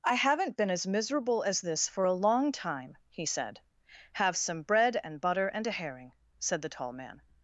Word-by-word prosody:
"I 245 - +4
haven't 275 - +3
been 210 -3 +2
as 180 +1 -1
miserable 230 +4 0
as 200 -2 +1
this 165 -4 +1
for 190 -2 0
a 185 - +4
long 230 +10 +3
time," 145 - -6
he - - -8
said. - - -3 0.5
"Have 185 -2 +2
some 170 -3 0
bread 220 +9 +4
and 155 -1 -11
butter 180 +4 +1
and 215 +3 -4
a 230 - 0
herring," 130 -9 -7 0.3
said 175 -4 0
the 155 - -5
tall 125 -4 -8
man. 130 0 -14
190 Hz, 200 wpm, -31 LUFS, 160-225 Hz, 0.5 s, I